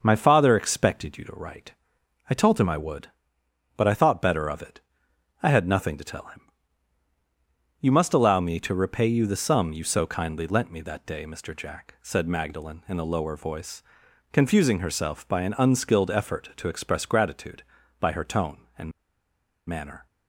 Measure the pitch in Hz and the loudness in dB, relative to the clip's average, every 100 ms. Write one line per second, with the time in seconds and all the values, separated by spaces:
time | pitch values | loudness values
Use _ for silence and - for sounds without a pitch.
0 | 113 107 151 151 139 107 - - 104 - | 4 6 6 8 6 4 2 0 0 0
1 | 76 - - - 82 - - _ _ _ | -12 -12 -16 -14 -14 -16 -20 _ _ _
2 | _ _ - 131 214 214 95 76 78 71 | _ _ -6 4 4 4 2 0 -4 -10
3 | - _ _ _ _ _ _ - 101 104 | -14 _ _ _ _ _ _ 0 2 4
4 | 156 101 92 80 76 73 - - _ _ | 4 4 0 0 -2 -6 -12 -20 _ _
5 | _ _ _ _ 165 131 87 95 - 73 | _ _ _ _ 2 2 2 0 -2 -8
6 | - 80 - - _ _ _ _ _ _ | -12 -14 -14 -20 _ _ _ _ _ _
7 | _ _ _ _ _ _ _ _ 131 143 | _ _ _ _ _ _ _ _ 2 4
8 | 180 156 113 92 87 82 - 92 95 - | 4 4 4 4 0 -4 -4 -2 -2 0
9 | 113 117 107 98 - 143 82 78 78 - | 0 2 0 -2 0 0 0 -4 -4 -2
10 | 80 - 82 80 82 107 - 82 80 78 | -2 -4 -6 -6 -2 -2 -2 -10 -12 -12
11 | - 78 78 80 - 78 73 73 - _ | -10 -10 -10 -14 -14 -12 -14 -14 -20 _
12 | - 95 82 85 78 78 78 78 - 90 | -4 -2 -2 -4 -4 -8 -12 -14 -8 -6
13 | 80 82 78 78 85 78 - - _ _ | -4 -4 -4 -8 -8 -10 -12 -16 _ _
14 | _ _ _ - 139 208 147 95 90 - | _ _ _ 0 4 4 4 2 -2 -4
15 | 78 76 - 92 92 110 131 127 - 104 | -6 -6 -4 -2 -2 2 2 2 2 2
16 | 95 104 - - - - 87 - - 82 | 2 -2 -2 -8 -10 -8 -8 -8 -4 -4
17 | - 110 98 - - - _ _ _ _ | 0 0 0 -4 -16 -18 _ _ _ _
18 | 85 80 76 110 80 73 _ - 80 - | -2 -2 -4 -2 -2 -8 _ -14 -14 -14
19 | _ _ _ _ _ _ - 82 69 71 | _ _ _ _ _ _ -8 -8 -8 -16
20 | _ _ | _ _